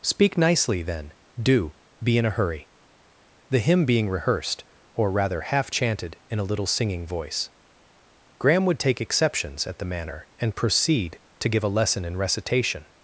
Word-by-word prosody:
"Speak 200 Hz, -1 st, +3 dB
nicely, 160 Hz, -, +4 dB
then: 80 Hz, -3 st, -7 dB, 0.3 s
do 115 Hz, -, +3 dB, 0.3 s
be 120 Hz, -1 st, +3 dB
in 115 Hz, -, +3 dB
a 110 Hz, -, +2 dB
hurry." 85 Hz, -7 st, -3 dB, 0.8 s
The 130 Hz, -, +3 dB
hymn 170 Hz, +7 st, +4 dB
being 115 Hz, -5 st, +2 dB
rehearsed, 95 Hz, -4 st, -1 dB, 0.3 s
or 105 Hz, -4 st, +1 dB
rather 100 Hz, -1 st, 0 dB
half 140 Hz, -1 st, -1 dB
chanted, 105 Hz, -9 st, -2 dB
in 110 Hz, -2 st, -2 dB
a -, -, -1 dB
little 105 Hz, 0 st, -3 dB
singing 95 Hz, -4 st, 0 dB
voice, 85 Hz, 0 st, -4 dB, 0.9 s
Graham 165 Hz, +8 st, +4 dB
would 175 Hz, -6 st, +1 dB
take 130 Hz, -3 st, +1 dB
exceptions 115 Hz, -, 0 dB
at -, -, -9 dB
the -, -, -7 dB
manner, 85 Hz, -3 st, -7 dB
and 110 Hz, -4 st, -2 dB
proceed 115 Hz, -, +2 dB, 0.2 s
to -, -, +1 dB
give 110 Hz, -1 st, 0 dB
a -, -, +2 dB
lesson 100 Hz, -2 st, +1 dB
in 85 Hz, +1 st, -6 dB
recitation. 110 Hz, +6 st, 0 dB
105 Hz, 165 wpm, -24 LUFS, 90-125 Hz, 0.9 s, nicely